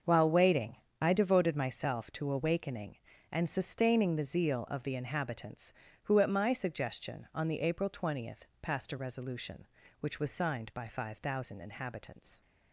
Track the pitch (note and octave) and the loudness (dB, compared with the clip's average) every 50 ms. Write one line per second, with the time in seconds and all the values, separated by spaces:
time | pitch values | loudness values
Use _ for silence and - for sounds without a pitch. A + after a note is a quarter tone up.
0 | _ - E3+ E3 D#3+ D#3 D#3+ F3 F3+ F#3+ F3 C3+ G#2+ G#2+ - - _ _ _ _ | _ 4 6 6 6 6 6 6 6 6 6 4 0 -4 -10 -16 _ _ _ _
1 | D#3 E3 F#3 F#3+ G#3 F3+ F#3+ F3+ E3+ E3+ D3 D3 C3+ - - - - C#3+ B2+ A#2 | 2 4 4 4 4 6 6 6 6 4 2 0 -2 0 -2 0 0 0 0 -2
2 | - - - - D3 C#3 C#3 C3+ C#3+ D#3 E3 E3+ - C#3+ B2+ A2 G#2 G2 - _ | -4 -8 -8 -4 -2 -2 0 0 2 2 0 0 0 -6 -6 -6 -8 -10 -14 _
3 | _ - - - _ _ - E3 F3 E3 - F#3 F#3 - - - A3+ A#3 A#3 A3+ | _ -20 -20 -20 _ _ -2 0 0 2 2 2 2 0 2 2 4 4 4 4
4 | G#3 F3+ E3 D3+ D3 C3+ - F3 F3 D3+ C3+ A#2+ G#2+ - C#3 C3+ - C#3 C3 B2+ | 4 2 2 0 0 0 0 2 2 2 0 0 -2 -4 -6 -4 -4 -4 -6 -4
5 | B2 A2+ D3 D3+ C#3 A#2+ A#2 - - G#2+ - - - - - - - - - _ | -6 -4 -4 -4 -4 -4 -6 -8 -8 -12 -6 -4 -4 -4 -4 -8 -20 -20 -20 _
6 | _ - G#3 G#3 F#3+ - G3 G3 G3+ A#3+ B3+ - - F3+ D3 - C3+ A#2 - - | _ 4 6 6 6 6 2 0 2 2 0 0 0 -2 -2 -2 -2 -2 -2 -6
7 | - - A#2 G#2 A#2 - - C#3+ D#3+ D#3+ D#3 - D3 E3 F3 - G3 G3 - - | -6 -8 -10 -10 -14 -8 -4 -2 -2 -2 0 0 0 0 0 0 -4 -6 -4 -4
8 | - E3 D3 C3+ A2+ A2 G#2+ - - _ _ _ - - D3+ C3+ - - D3+ B2+ | -4 -2 -2 -4 -6 -8 -10 -14 -18 _ _ _ -4 -4 -4 -4 -4 -6 -6 -6
9 | C3+ B2+ - - B2 C3 B2+ A#2+ - - - - - _ _ - - - _ _ | -6 -6 -4 -4 -6 -6 -6 -6 -8 -10 -10 -12 -16 _ _ -20 -20 -20 _ _
10 | - D3 - - D3+ C#3 - - F3+ E3 C#3+ A#2+ A2 - _ B2 A#2 A2 - - | -6 -6 -2 -2 -2 -2 0 0 0 0 -2 -4 -6 -8 _ -10 -10 -8 -6 -6
11 | A#2 A2 G#2+ - - C#3+ C3+ C3 B2 - G2+ F#2+ E2+ G#2 - - C3+ B2 A#2 G#2+ | -6 -6 -8 -6 -6 -4 -4 -2 -4 -6 -8 -8 -12 -12 -10 -8 -8 -8 -8 -10
12 | - - - - - - - - _ _ _ _ _ _ | -12 -12 -16 -8 -4 -4 -4 -4 _ _ _ _ _ _